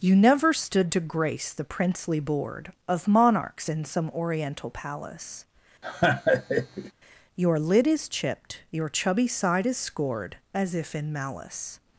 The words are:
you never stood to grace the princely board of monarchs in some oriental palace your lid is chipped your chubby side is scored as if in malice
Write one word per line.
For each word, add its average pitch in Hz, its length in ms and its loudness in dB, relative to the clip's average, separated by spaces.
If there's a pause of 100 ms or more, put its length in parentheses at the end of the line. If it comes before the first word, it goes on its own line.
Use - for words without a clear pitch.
you 185 120 6
never 269 360 8
stood 190 420 0
to 180 100 0
grace 156 500 -4
the - 140 -8
princely 175 560 -2
board 139 500 -6 (160)
of 180 180 -2
monarchs 214 640 4
in 156 160 -4
some 160 260 -2
oriental 156 600 -4
palace - 760 -12 (1900)
your 170 240 2
lid 190 260 4
is 311 220 0
chipped - 540 -6 (100)
your 160 180 -4
chubby 226 380 0
side 190 400 0
is 247 100 0
scored 113 640 -6 (160)
as 190 200 -2
if 160 220 -6
in 151 160 -4
malice - 680 -10 (180)